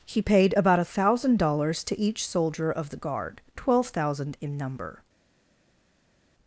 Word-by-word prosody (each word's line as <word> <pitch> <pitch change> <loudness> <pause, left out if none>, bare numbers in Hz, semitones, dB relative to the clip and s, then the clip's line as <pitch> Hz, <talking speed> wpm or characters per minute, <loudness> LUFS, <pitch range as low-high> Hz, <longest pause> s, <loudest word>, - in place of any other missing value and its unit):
He 220 - -2
paid 195 -1 +4
about 190 -3 +5
a 175 - +1
thousand 225 +7 +2
dollars 155 0 0
to - - -4
each 215 +2 -1
soldier 160 -2 -1
of 160 -3 -6
the - - -11
Guard, - - -7
twelve 250 -2 +2
thousand 145 -3 -4
in 145 -2 -7
number. 130 -2 -9
170 Hz, 150 wpm, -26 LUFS, 150-205 Hz, -, about